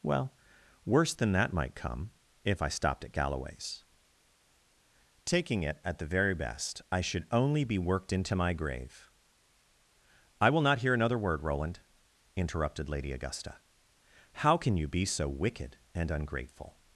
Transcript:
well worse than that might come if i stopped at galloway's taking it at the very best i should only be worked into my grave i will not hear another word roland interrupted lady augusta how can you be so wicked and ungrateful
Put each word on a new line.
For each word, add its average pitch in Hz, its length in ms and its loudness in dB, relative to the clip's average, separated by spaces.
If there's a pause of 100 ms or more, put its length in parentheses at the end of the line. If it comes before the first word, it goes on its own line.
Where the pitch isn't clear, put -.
well 135 300 0 (520)
worse 147 280 4
than 110 200 2
that 98 200 2
might 73 220 -2
come 64 360 -6 (320)
if 101 180 0
i 73 80 0
stopped - 360 -2
at - 60 -16
galloway's - 720 -4 (1400)
taking 165 360 2
it 76 240 -2
at 87 140 -4
the 85 80 -6
very 92 260 2
best 67 480 -6 (100)
i 92 100 0
should - 300 -4
only 143 320 2
be 113 140 -2
worked 92 340 0
into 95 240 0
my 87 180 2
grave 67 580 -6 (1300)
i 107 100 6
will 151 140 4
not 139 160 4
hear 127 160 2
another 117 240 2
word 82 240 0
roland 76 380 -2 (540)
interrupted 80 540 -2
lady 73 220 -4
augusta 65 460 -10 (840)
how 156 160 6
can 120 180 2
you 78 120 2
be 87 180 2
so 76 240 -2
wicked 69 480 -4 (160)
and 82 160 -2
ungrateful 73 680 -6 (160)